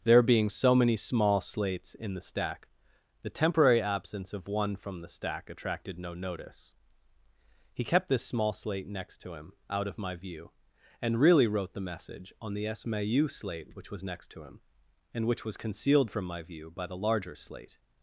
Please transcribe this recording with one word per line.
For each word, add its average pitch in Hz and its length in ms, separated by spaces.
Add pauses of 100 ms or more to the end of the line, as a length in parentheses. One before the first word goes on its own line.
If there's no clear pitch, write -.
There 117 200
being 113 260
so 127 240
many 120 240
small 104 440
slates 95 520
in 98 220
the 90 60
stack, - 460 (540)
the 110 80
temporary 151 500
absence 98 540
of 95 140
one 104 280
from 95 260
the 85 60
stack 80 400
attracted 87 520
no 87 160
notice. 87 580 (960)
He - 120
kept 175 260
this 131 160
small 110 260
slate 98 360
next 95 320
to 87 160
him 80 180 (160)
out 101 180
of 92 120
my 92 160
view, 85 340 (540)
and 117 160
really 151 260
wrote 104 280
the 101 80
message 90 600
on 101 140
the 104 100
smaU 110 640
slate 82 460
which - 160
was 92 120
next 92 260
to 80 140
him, 69 180 (520)
and 113 140
which 117 180
was 107 100
concealed 135 540
from 98 180
my 85 180
view 80 280
by 90 160
the 90 100
larger 98 380
slate. - 440 (240)